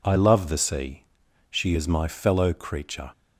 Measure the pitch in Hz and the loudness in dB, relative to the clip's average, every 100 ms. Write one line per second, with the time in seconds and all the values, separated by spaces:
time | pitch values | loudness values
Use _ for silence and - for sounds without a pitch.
0 | - 95 104 110 85 78 - 71 67 67 | 2 4 6 4 2 -4 -2 -4 -8 -12
1 | _ _ _ _ _ - 92 82 80 80 | _ _ _ _ _ -6 -2 -2 0 0
2 | 80 - 104 92 90 85 - 73 71 - | 0 -2 0 2 2 0 -8 -10 -10 -14
3 | 67 - _ | -14 -18 _